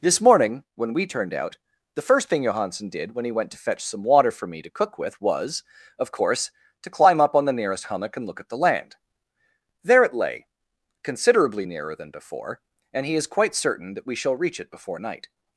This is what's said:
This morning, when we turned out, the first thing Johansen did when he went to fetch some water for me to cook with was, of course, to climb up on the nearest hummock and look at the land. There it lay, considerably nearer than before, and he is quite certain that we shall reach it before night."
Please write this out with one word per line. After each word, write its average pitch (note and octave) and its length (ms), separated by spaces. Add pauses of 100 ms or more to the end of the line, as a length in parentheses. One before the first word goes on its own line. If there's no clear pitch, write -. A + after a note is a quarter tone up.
This F3 200
morning, C#3+ 420 (100)
when A2+ 200
we F3 120
turned G#2+ 260
out, D2 280 (340)
the - 80
first C4+ 260
thing D3 160
Johansen G#2 460
did F2 240
when A#2+ 100
he A#2+ 80
went A2 200
to - 60
fetch - 280
some G#2 180
water B2+ 280
for - 160
me D#2+ 160
to E2+ 60
cook - 280
with - 240
was, G2 400 (380)
of B2+ 120
course, G#2+ 380 (320)
to - 80
climb D#3+ 320
up C#3+ 140
on C#3+ 100
the C#3 80
nearest G2+ 300
hummock G2 340
and A#2+ 80
look F2 140
at - 100
the A#2 80
land. D3 380 (880)
There B3 200
it D#3 120
lay, D2 320 (560)
considerably B2+ 640
nearer D#2 300
than D2+ 160
before, D2+ 500 (320)
and C3+ 120
he D#3+ 80
is D3+ 120
quite G#3+ 280
certain G2 400
that - 120
we B2+ 100
shall C3 220
reach E3+ 200
it - 140
before F2 280
night." G2+ 320 (260)